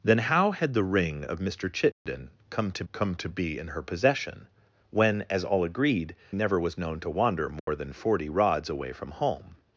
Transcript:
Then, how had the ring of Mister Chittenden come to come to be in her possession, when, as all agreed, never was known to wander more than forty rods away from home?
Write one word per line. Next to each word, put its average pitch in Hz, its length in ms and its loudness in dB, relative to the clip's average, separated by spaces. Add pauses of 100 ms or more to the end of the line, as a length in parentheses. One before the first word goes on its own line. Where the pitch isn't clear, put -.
Then, 110 160 6
how 165 320 4
had 165 220 -2
the 110 100 4
ring 87 420 2
of 80 140 -4
Mister 92 300 -2
Chittenden 65 640 -2 (180)
come 104 220 -2
to - 200 -8
come 98 240 0
to - 120 -8
be 82 300 -4
in 80 120 -8
her 78 120 -6
possession, 110 680 0 (440)
when, 104 360 4
as 95 160 0
all 92 200 2
agreed, 85 520 0 (180)
never 98 280 0
was 85 180 -2
known 82 220 -4
to 85 100 -4
wander 85 380 0
more 76 260 -6
than 69 180 -8
forty 87 360 0
rods 82 420 2
away 69 220 -6
from - 180 -12
home? - 460 -4 (200)